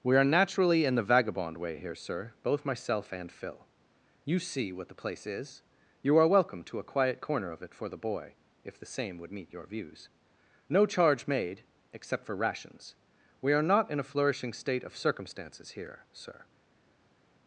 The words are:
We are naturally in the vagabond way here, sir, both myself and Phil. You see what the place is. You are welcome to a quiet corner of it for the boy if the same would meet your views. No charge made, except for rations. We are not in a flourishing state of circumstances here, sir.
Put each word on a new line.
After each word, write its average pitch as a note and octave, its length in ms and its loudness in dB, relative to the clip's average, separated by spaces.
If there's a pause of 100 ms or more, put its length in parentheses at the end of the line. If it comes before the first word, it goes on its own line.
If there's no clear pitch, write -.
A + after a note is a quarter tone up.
We B2+ 140 6
are C3+ 60 8
naturally E3+ 600 4
in C3 120 4
the A#2 80 2
vagabond G2 560 2
way E2 180 -4
here, E2+ 160 -8
sir, F#2+ 480 -8
both C#3 240 -2
myself A#2 480 -2
and F2+ 180 -8
Phil. - 360 -10 (580)
You E3+ 140 0
see A2 320 -4
what F2+ 180 -8
the F#2+ 60 -16
place - 320 -6
is. A2 340 -8 (400)
You C#3+ 160 6
are D#3+ 80 8
welcome D#3+ 380 2
to A2+ 160 -8
a G2 40 -8
quiet C3 380 -2
corner G#2 300 -2
of D#2+ 100 -10
it F2 140 -14
for A2 120 -6
the F2 120 -8
boy F#2+ 340 -6 (300)
if - 160 -14
the - 80 -14
same G2 320 -8
would E2+ 120 -12
meet F#2 220 -12
your E2+ 160 -12
views. F2 400 -12 (640)
No G3 160 6
charge E3 420 2
made, G2+ 380 -2 (260)
except - 340 -8
for G#2 120 -6
rations. - 580 -6 (460)
We C#3 100 2
are D3 120 4
not G3+ 280 2
in D3 80 0
a C3+ 60 -4
flourishing C#3 480 0
state B2+ 320 -4
of - 100 -14
circumstances - 760 -4
here, - 420 -12
sir. - 320 -16 (1040)